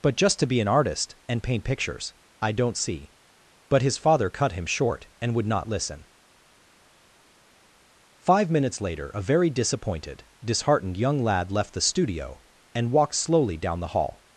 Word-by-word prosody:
"But 145 -3 +2
just 200 0 +4
to - - +3
be 125 -1 +2
an 105 - +1
artist - - +2
and 120 -2 -2
paint 120 -5 -2
pictures, 135 +4 -4 0.3
I 110 -1 +1
don't 120 0 0
see" - - -4 0.6
But 135 -2 +5
his 135 0 +2
father 160 -1 +4
cut 140 -1 -1
him 90 -3 -7
short - - -1
and 120 0 -2
would 115 -3 0
not 110 - -1
listen. - - -5 2.1
Five 185 +1 +4
minutes 140 -8 +1
later 80 -8 -6
a 105 - -7
very 165 - +3
disappointed, 125 -5 -3 0.2
disheartened 110 -4 +1
young 135 +2 +1
lad 95 -4 0
left 105 0 -2
the - - -6
studio - - 0 0.3
and 120 0 -1
walked 150 0 +4
slowly 155 - +2
down 85 +2 -4
the 85 - -8
hall. - - -2
120 Hz, 165 wpm, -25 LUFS, 105-145 Hz, 2.1 s, But